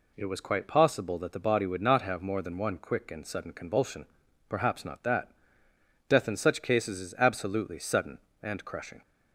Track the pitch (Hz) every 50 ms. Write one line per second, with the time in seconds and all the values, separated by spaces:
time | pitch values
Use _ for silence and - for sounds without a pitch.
0 | _ _ _ - 104 95 95 - - - 104 95 - - - 147 160 151 - -
1 | 95 85 90 82 90 85 - 95 87 110 107 104 101 90 90 87 101 123 135 127
2 | 101 95 92 85 92 98 98 98 82 87 87 90 104 107 95 78 - - 120 110
3 | - - 82 78 76 - - 90 82 85 80 - 87 85 104 123 131 - - 78
4 | 69 _ _ _ _ _ _ _ _ _ - 101 113 120 - - - 90 69 -
5 | - 117 123 - - - _ _ _ _ _ _ _ _ _ _ _ _ _ _
6 | _ _ 143 127 - - 104 - - 160 147 - - - 127 117 - 113 101 92
7 | 92 90 - - 123 127 110 - - 101 98 110 113 104 85 76 - - - 101
8 | 85 76 65 - _ _ _ _ - 107 104 92 - - - 82 - - 78 78
9 | _ _ _ _ _ _